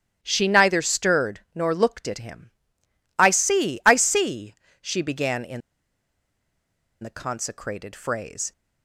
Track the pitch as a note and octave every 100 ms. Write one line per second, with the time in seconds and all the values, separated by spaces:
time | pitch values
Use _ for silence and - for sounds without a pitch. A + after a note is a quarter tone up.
0 | _ _ - - G3 G3+ G3 F3 D#3+ -
1 | F#3+ E3 A2+ G#2+ _ E3+ E3 E3 A3+ -
2 | - G2+ A#2 - B2 _ _ _ _ _
3 | _ - F#3+ F#3+ - G4 A3+ C3 G#3 B3
4 | - G4+ E4 B2 G#2+ _ _ _ - F#3+
5 | D3+ C#3 C#3 B2 A#2+ B2 - _ _ _
6 | _ _ _ _ _ _ _ _ _ _
7 | A2+ - C3+ A#2 - - - G#2 G2 -
8 | - A2+ F#2 - - _ _ _